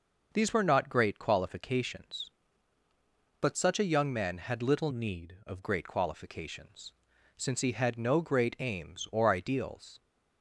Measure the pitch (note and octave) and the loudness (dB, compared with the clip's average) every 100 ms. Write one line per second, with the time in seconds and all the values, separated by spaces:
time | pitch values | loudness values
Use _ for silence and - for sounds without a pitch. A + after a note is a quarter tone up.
0 | _ _ _ G#3 G#3+ A3+ F#3 C3+ - B2+ | _ _ _ 0 2 2 4 4 4 2
1 | G#2+ - - G2+ F2+ F#2+ - B2+ B2+ - | 2 0 2 2 2 -8 -2 -2 -2 -10
2 | - - - _ _ _ _ _ _ _ | -14 -14 -14 _ _ _ _ _ _ _
3 | _ _ _ _ D3 - F3+ F3+ G3+ D3+ | _ _ _ _ -2 2 0 2 2 2
4 | C#3+ A#2 F#2 F2+ - A#2+ B2 D3 D#3 A#2+ | 2 0 -2 -4 -6 -2 2 2 2 -2
5 | A2+ F2 E2+ - - F#2+ - F#2+ - G2+ | -4 -4 -10 -18 -12 -10 -2 -2 -2 -2
6 | E2+ D2 - - D#2 - - - - _ | -2 -4 -12 -10 -10 -12 -16 -20 -20 _
7 | _ _ _ - - B2 C3 A2 B2 A#2 | _ _ _ -8 -4 0 -2 2 0 0
8 | A#2 D#3 D#3+ C3+ A#2+ - C3 F#2 D#2+ F2 | 2 2 2 2 2 0 -6 -4 -8 -12
9 | - A2 A2+ F#2 - C3+ F#2+ - - - | -4 2 4 4 0 -2 -2 -10 -18 -20
10 | _ _ _ _ | _ _ _ _